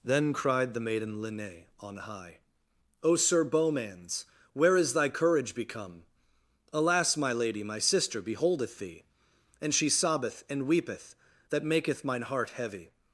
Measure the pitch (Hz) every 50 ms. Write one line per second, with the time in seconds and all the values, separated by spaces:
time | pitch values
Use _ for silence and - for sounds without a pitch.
0 | - 120 131 147 151 147 139 - - 143 127 127 131 127 110 117 117 113 110 110
1 | 110 107 107 107 110 110 107 107 104 98 87 85 87 _ _ _ 101 101 98 98
2 | - 107 107 95 90 87 82 - _ _ _ _ _ _ _ _ _ _ _ _
3 | - 160 170 160 - - 180 165 160 - 156 156 160 160 151 135 113 104 92 87
4 | 87 87 - - - _ _ _ _ _ _ 135 156 180 185 185 165 139 - 160
5 | 147 139 - - 160 170 170 147 131 104 - 120 113 - - 117 101 92 87 85
6 | - _ _ _ _ _ _ _ _ _ _ _ _ _ - 151 156 170 175 180
7 | 170 - - 156 143 131 120 117 117 113 107 104 104 104 107 107 - - 190 185
8 | - - - 110 90 110 110 101 147 175 180 143 120 - - - 101 90 82 82
9 | - _ _ _ _ _ _ _ _ _ _ _ - 151 143 139 156 143 - -
10 | 185 165 156 147 123 110 - - - - 143 139 135 135 165 175 165 - 98 -
11 | - - - _ _ _ _ _ _ _ 147 147 147 156 160 165 151 156 135 -
12 | - 135 127 120 117 110 139 131 113 - - - 120 110 101 92 82 - _ _
13 | _ _